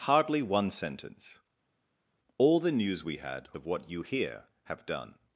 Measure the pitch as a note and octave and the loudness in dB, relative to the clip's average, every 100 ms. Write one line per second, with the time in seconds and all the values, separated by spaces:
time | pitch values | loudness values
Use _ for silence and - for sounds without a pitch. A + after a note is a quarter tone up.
0 | - D3 D3+ D3+ A2+ G2+ G2+ - E2 C2+ | 4 4 4 0 2 2 2 -2 -6 -8
1 | - - - - _ _ _ _ _ _ | -14 -16 -18 -18 _ _ _ _ _ _
2 | _ _ _ - C#3 E3 E3+ C3+ G2+ F2 | _ _ _ 4 6 6 2 0 0 -2
3 | D#2+ C#2+ C#2 C2 - D2+ D2+ F2 C#2+ E2+ | -4 -8 -8 -10 -12 -12 -6 -6 -4 -10
4 | - C3+ E2 G#1+ - _ - E2 - D2+ | -6 -4 -4 -6 -18 _ -12 -10 -6 -8
5 | A#1 - _ | -8 -20 _